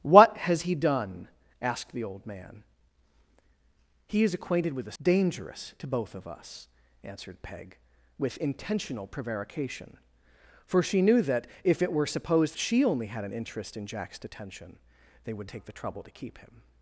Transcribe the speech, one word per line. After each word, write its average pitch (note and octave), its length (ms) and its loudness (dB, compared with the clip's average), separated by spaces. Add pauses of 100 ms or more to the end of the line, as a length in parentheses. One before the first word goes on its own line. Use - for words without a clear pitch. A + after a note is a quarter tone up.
"What G3+ 360 10
has E3+ 260 -2
he F3+ 100 -2
done?" B2 560 -2 (320)
asked B2 300 -6
the A#2+ 120 -6
old G2 220 -10
man. G2+ 380 -14 (1400)
"He G#3+ 160 2
is G3 100 2
acquainted F3 400 -2
with B2 140 -6
a - 120 -14
dangerous F3+ 800 0
to - 80 -12
both A#2+ 300 -4
of F2+ 100 -12
us," - 440 -16 (340)
answered G2 400 -14
Peg, F#2 340 -14 (400)
with C#3 200 -4
intentional C#3+ 680 -4
prevarication; A#2 920 -8 (680)
for F#3 160 4
she F#3 220 2
knew A3+ 180 6
that, C3 240 -2 (180)
if F3+ 200 2
it F3+ 100 -2
were D3+ 140 0
supposed D#3+ 500 0
she A#3+ 260 2
only C#3+ 220 0
had G#2 180 -8
an G2+ 100 -8
interest A2 440 -8
in G#2 80 -8
Jack's G#2 320 -10
detention, - 600 -14 (460)
they A2+ 80 -6
would G2+ 180 -8
take G#2 180 -14
the - 120 -16
trouble G2 260 -8
to - 80 -18
keep - 260 -14
him. - 240 -20 (200)